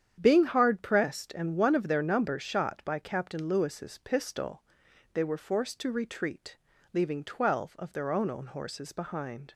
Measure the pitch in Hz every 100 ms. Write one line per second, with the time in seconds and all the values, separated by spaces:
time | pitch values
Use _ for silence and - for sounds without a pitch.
0 | _ - 196 320 302 254 240 220 - 208
1 | 156 - - - 165 165 226 302 196 151
2 | 151 220 202 139 - 208 156 - - 151
3 | - 185 180 165 160 190 156 - - -
4 | - 262 - - 67 - _ _ _ _
5 | _ 165 160 156 - 196 247 - 269 233
6 | 226 - 160 - - - _ _ _ 175
7 | 165 147 147 - 240 131 - - 175 -
8 | 139 170 202 127 135 143 139 - 139 -
9 | 175 165 139 120 143